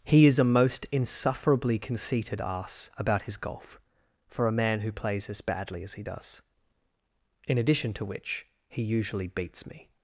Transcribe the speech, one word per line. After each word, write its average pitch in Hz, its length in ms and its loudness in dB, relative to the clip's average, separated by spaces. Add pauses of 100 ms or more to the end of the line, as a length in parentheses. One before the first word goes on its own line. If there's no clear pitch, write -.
He 151 220 8
is 135 140 8
a 131 40 6
most 123 480 4
insufferably 127 840 0
conceited 113 640 -4
ass - 560 -6
about 104 260 0
his 101 140 -6
golf, - 420 -10 (480)
for 120 200 -2
a 113 100 0
man 110 240 0
who 107 100 -4
plays 104 380 -4
as 104 120 -8
badly 92 420 -6
as 90 100 -10
he 104 100 -12
does; - 400 -12 (1040)
in 127 120 2
addition 120 360 2
to 104 120 -6
which - 420 -10 (200)
he - 140 -6
usually 107 460 -2
beats - 380 -6
me. - 240 -16 (140)